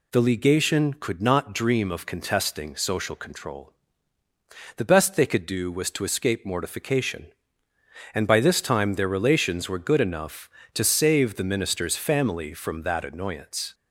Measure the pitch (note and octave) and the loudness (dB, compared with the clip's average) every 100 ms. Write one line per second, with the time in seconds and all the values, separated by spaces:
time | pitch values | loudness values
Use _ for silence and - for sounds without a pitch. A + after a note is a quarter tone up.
0 | _ B2 A#2+ A#2 C#3 D3+ - D#3 D3+ C#3 | _ 2 4 4 4 4 2 2 0 -2
1 | - F2 A2+ C#3 A#2+ G2 A#2 A#2 G2 E2+ | -8 0 4 2 2 -2 2 2 0 -4
2 | - F2+ - G2+ - - D2+ C#2+ - F#2 | -6 -10 -2 -2 -2 -6 -10 -6 -4 -4
3 | - - - - - C#2 - _ _ _ | -6 -10 -12 -12 -12 -12 -16 _ _ _
4 | _ _ _ _ _ - - - A2 F#3+ | _ _ _ _ _ -20 -20 -10 4 4
5 | F#3+ - C3+ G#2+ E2+ F#2+ F2+ F2 F2 - | 4 2 2 2 -2 -4 -4 -4 -6 -4
6 | F#2+ - B2+ A2+ F#2+ F2+ E2 - - C3+ | -4 0 0 -2 -4 -6 -6 -10 -2 -2
7 | - - E2 _ _ _ _ _ _ - | -2 -8 -16 _ _ _ _ _ _ -20
8 | - A2+ G#2+ A2 D3 F3 - A2+ G#2 F#2+ | -6 -2 4 6 6 2 2 2 2 0
9 | F#2+ F#2+ A#2+ D#3 - F2+ F2 F#2 E2 D3+ | 0 2 2 2 0 -4 -4 -6 0 2
10 | G2+ E2 D#2 - - - - - A2+ - | 2 -2 -8 -14 -20 -20 -12 -2 0 4
11 | D#3 D#3 B2 G2 F#2+ G2 F2+ - E2+ - | 4 4 2 0 -2 0 -2 -2 -4 -2
12 | - D3 B2+ E2+ D2+ D#2 - D#2+ E2+ E2+ | 0 2 0 -2 -8 -8 -6 -4 -2 -4
13 | C#2+ D#2 F#2+ D2+ - - - _ _ | -4 -8 -6 -8 -10 -10 -10 _ _